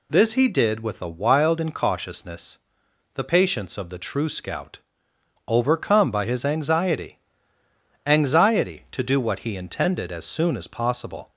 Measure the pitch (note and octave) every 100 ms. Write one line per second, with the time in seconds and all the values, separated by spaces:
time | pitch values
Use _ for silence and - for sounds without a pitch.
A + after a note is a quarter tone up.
0 | _ E3 A3+ B3 C4 D#3+ A2+ A2 A2 -
1 | F2 D#2+ G#2+ C#3 D#3 E3 D#3+ - A2 F2+
2 | - E2+ - E2+ - - _ _ _ _
3 | _ - B2+ F3+ F#3 - G2 - F2+ F2
4 | - C#3 D#3 - - D#2 - - _ _
5 | _ _ _ _ - A#2 A#2+ D#3+ - G#3+
6 | D#3+ G#2 G2+ B2 C#3 D#3 D3 D#3+ F#3 D#3
7 | E2+ _ _ _ _ _ _ _ _ _
8 | C#3+ D3+ C#3+ D3+ G#3 A3 G#2 D#2+ - -
9 | A#2+ C3+ A2+ F#2+ A#2 G2 F#2 - E3+ D#3
10 | F2+ E2+ - - E3+ A2+ - - A#2+ A#2+
11 | F#2 C#2 -